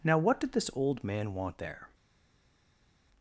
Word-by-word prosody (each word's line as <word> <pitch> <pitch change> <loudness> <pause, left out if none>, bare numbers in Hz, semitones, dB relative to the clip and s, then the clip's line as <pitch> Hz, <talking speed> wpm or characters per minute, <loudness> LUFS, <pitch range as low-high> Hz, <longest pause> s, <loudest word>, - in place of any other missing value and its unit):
Now 160 -1 +7
what 230 - +5
did 290 -3 -2
this 225 - +1
old 135 -1 0
man 105 0 -3
want 95 -3 -5
there? - - -9
135 Hz, 150 wpm, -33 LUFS, 100-170 Hz, -, Now